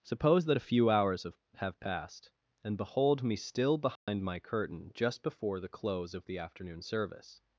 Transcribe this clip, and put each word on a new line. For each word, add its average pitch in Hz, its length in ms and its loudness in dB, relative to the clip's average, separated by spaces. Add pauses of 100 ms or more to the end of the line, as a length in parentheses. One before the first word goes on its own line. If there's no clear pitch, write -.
Suppose 156 420 4
that 147 120 4
a 135 100 -2
few 120 240 6
hours 101 340 4
have 85 120 -10 (200)
have 95 220 -6
passed, - 540 -8 (320)
and 104 140 -4
behold 135 440 2
me 113 140 0
still 135 400 0
behind 104 480 -4
my 90 160 -4
curtain 87 540 -6
just - 280 -2
before 101 380 -4
the 92 80 -8
close 90 460 -4
of 92 100 -10
the 92 140 -8
afternoon 85 440 -10
service. - 600 -6 (160)